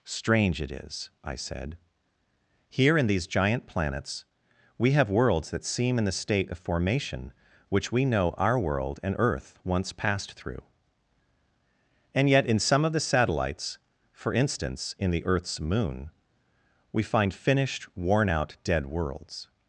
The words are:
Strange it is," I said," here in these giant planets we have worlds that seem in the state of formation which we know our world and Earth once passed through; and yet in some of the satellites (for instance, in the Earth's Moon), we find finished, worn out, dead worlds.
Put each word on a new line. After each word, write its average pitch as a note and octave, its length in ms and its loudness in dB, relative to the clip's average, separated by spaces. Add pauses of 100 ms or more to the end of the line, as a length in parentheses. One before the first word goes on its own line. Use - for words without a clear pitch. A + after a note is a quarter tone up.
Strange G2+ 580 2
it C2+ 80 -8
is," C#2 400 -12 (120)
I C#2+ 120 -8
said," C#2 420 -10 (920)
here C#3 260 4
in C#3 80 2
these G2 220 0
giant G#2 400 0
planets C#2+ 580 -4 (540)
we B2+ 140 4
have C3 180 4
worlds G2 400 2
that D#2+ 140 -6
seem B2 340 0
in G#2+ 60 2
the F#2+ 60 0
state G2 380 -2
of F2 80 -6
formation F2 760 -2 (360)
which - 220 0
we B2 120 2
know G#2+ 280 2
our A2 260 0
world C#2+ 460 -2
and F#2+ 160 -2
Earth G2+ 440 -2
once F2+ 300 -2
passed - 400 -4
through; C2 300 -12 (1500)
and C3+ 120 4
yet C3+ 200 6
in A2 100 4
some C#3 260 2
of D#3+ 100 -2
the D#3+ 60 -2
satellites E2+ 760 0 (340)
(for - 220 -6
instance, F#2+ 640 -2
in F#2+ 140 0
the E2+ 120 0
Earth's F2+ 360 -2
Moon), D#2 500 -2 (840)
we A2 120 0
find G#2 280 2
finished, - 640 -2
worn G2 320 2
out, D#2+ 380 0
dead D#2+ 220 0
worlds. D2 640 -8 (200)